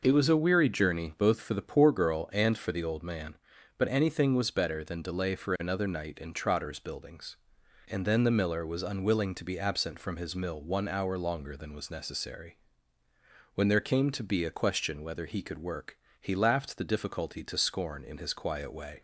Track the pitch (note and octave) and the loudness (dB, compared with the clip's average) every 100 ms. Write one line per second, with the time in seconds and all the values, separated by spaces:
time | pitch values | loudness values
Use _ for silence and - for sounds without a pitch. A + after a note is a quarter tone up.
0 | B2+ D3 C#3 D#3+ E3 F3+ C#3+ G2 F#2+ E2+ | 6 4 6 4 6 6 4 4 2 2
1 | E2 - G#2+ A2 - G2 - D3 D3+ - | -4 4 4 4 0 -4 2 6 6 6
2 | E2 D#2+ - G2+ A2 A2 - E2+ E2 D#2+ | 2 2 -2 2 2 2 -2 -2 -2 -4
3 | F2 E2 C#2+ - _ - - - B2+ C3+ | -6 -6 -8 -12 _ -20 -20 -2 0 4
4 | D#3+ D#3 C#3 B2+ A#2+ - E2+ D#2 D2+ E2+ | 2 4 2 4 2 0 0 -2 -4 -6
5 | F2 F2+ F#2+ F#2+ - F#2 F2 F#2+ G2+ E2 | -4 -2 0 -2 -2 -2 0 0 -2 -2
6 | D#2 - - - G#2 F2 D2 C#2+ - C#2+ | -6 -10 -10 -4 0 0 -2 -8 -10 -10
7 | C#2 - - - _ _ _ _ - G2+ | -12 -16 -16 -18 _ _ _ _ -6 -2
8 | F#2+ A2+ A#2+ A2+ F#2 E2 E2 E2+ F2+ F#2+ | 2 4 4 4 2 0 -4 -4 -4 -2
9 | F#2+ A2 G2 F2+ - F2+ G2+ F#2+ - D2 | 2 2 2 -4 -6 -2 -2 0 -4 -6
10 | - E2 E2+ F2+ F#2 D#2 D#2+ G2 G2 F#2+ | -8 -6 -6 -4 -4 -6 -2 -2 0 -2
11 | F#2+ F#2 F2 E2+ C#2+ D2 D2+ D2 - D#2+ | -2 -2 -2 -4 -6 -10 -10 -12 -10 -10
12 | - - - - E2+ _ _ _ _ _ | -8 -8 -8 -12 -16 _ _ _ _ _
13 | _ _ _ - _ - G2+ G#2 - C3 | _ _ _ -20 _ 2 4 4 4 2
14 | C#3 C3+ G2+ F#2+ E2 - G#2 - - D2 | 2 0 -2 0 0 0 0 0 -4 -6
15 | D#2 E2 D#2 G2+ - D#2 E2+ D#2+ - - | -6 -6 -4 -6 -6 -8 -6 -6 -10 -20
16 | _ _ - F#2 A2 C3+ - - F2+ G#2+ | _ _ -4 2 4 4 -2 -8 -2 -2
17 | G2 - E2 - - - - - E2+ C#2+ | -2 -4 -6 -6 -6 -2 -2 -2 -4 -6
18 | A#1 - D#2 - F2 D2 C#2+ D2+ D2 D2 | -10 -8 -8 -4 -4 -4 -6 -10 -12 -12